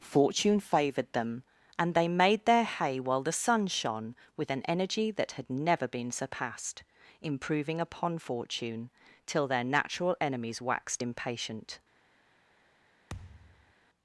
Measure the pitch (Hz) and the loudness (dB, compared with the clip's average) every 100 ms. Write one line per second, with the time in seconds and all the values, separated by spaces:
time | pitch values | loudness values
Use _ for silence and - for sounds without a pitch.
0 | - 147 139 - 208 208 - 160 147 135 | 2 4 4 4 4 4 4 2 2 -2
1 | 127 123 117 117 - _ _ - 175 170 | -2 -2 -2 -6 -12 _ _ -2 2 4
2 | 170 180 185 214 - 233 226 - 156 131 | 4 4 6 6 6 4 4 0 -2 0
3 | 127 131 139 - - 233 196 - 123 110 | 2 2 2 0 2 2 2 0 -2 -2
4 | 110 - - - 151 135 - 170 185 - | -6 -10 -16 -8 -2 -2 0 0 0 0
5 | 220 208 - - - 131 160 165 127 123 | 0 0 -4 -4 -4 -2 2 2 0 -4
6 | 120 - 135 - 123 - - - - _ | -6 -6 -6 -4 -8 -6 -10 -12 -20 _
7 | - - 160 139 - 151 147 165 170 - | -20 -10 -6 -4 -2 -2 0 -4 -4 -2
8 | 170 165 - 120 117 - 117 113 120 _ | -2 -2 -4 -6 -4 -6 -6 -6 -10 _
9 | - - - 165 139 127 123 143 - - | -20 -20 -2 0 2 0 2 2 0 -2
10 | 180 175 147 127 117 113 123 120 - - | -2 0 -2 -2 -6 -6 -2 -4 -4 -4
11 | 120 117 131 117 - 110 - - _ _ | -4 -4 -6 -6 -6 -8 -12 -18 _ _
12 | _ _ _ _ _ _ _ _ _ _ | _ _ _ _ _ _ _ _ _ _
13 | _ - - - - _ _ _ _ _ | _ -14 -14 -20 -20 _ _ _ _ _